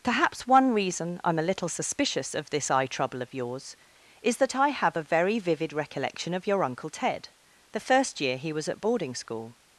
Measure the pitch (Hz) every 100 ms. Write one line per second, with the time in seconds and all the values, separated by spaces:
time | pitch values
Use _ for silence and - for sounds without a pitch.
0 | - 240 330 - - 262 262 214 190 170
1 | 170 175 175 160 160 190 175 - - -
2 | 277 - 135 - 143 147 - 135 135 -
3 | 135 131 123 135 120 131 - - - _
4 | - - 233 233 262 262 285 262 196 170
5 | 151 165 185 226 180 156 160 147 143 143
6 | 131 - 165 180 208 196 143 123 156 -
7 | 247 - - _ _ _ _ - - 262
8 | 262 - 139 131 160 156 151 - 208 240
9 | 143 123 - 113 113 120 _